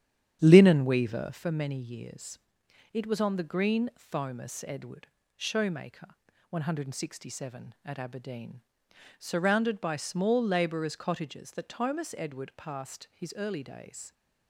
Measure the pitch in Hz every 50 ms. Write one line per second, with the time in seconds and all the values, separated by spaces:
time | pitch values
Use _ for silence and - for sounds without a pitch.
0 | _ _ _ _ _ _ _ _ 160 160 165 196 196 185 165 143 131 127 131 127
1 | 123 107 110 127 - - - - - 175 160 151 147 143 139 135 123 117 120 113
2 | 120 127 - - - - - - _ _ _ _ _ _ _ - - _ - 226
3 | 214 220 220 190 214 202 196 185 170 151 - 180 196 208 220 226 233 247 _ _
4 | - _ - 151 139 131 127 120 127 127 - - - 151 143 131 127 123 131 139
5 | - _ _ _ _ _ _ _ - - - 220 214 202 170 135 127 123 - -
6 | - - - _ _ _ _ _ _ _ - 165 143 175 165 147 139 135 135 -
7 | - 156 - - - 147 - - 143 127 117 120 117 123 - _ _ 143 139 139
8 | 127 120 131 131 123 135 123 117 113 113 123 123 _ _ _ _ _ _ _ -
9 | - - - _ - - - 175 170 196 202 220 226 233 220 196 - 165 156 139
10 | - - - 180 190 214 233 247 240 208 185 175 175 165 165 160 156 151 - _
11 | - 185 170 - 165 135 - - - - - - 170 - - - 240 262 285 330
12 | 320 - - - 165 151 135 131 135 - _ - - 160 143 135 131 - - -
13 | - _ _ _ 180 160 - 208 202 214 196 151 127 - - 60 - - - -
14 | - - _ _ _ _ _ _ _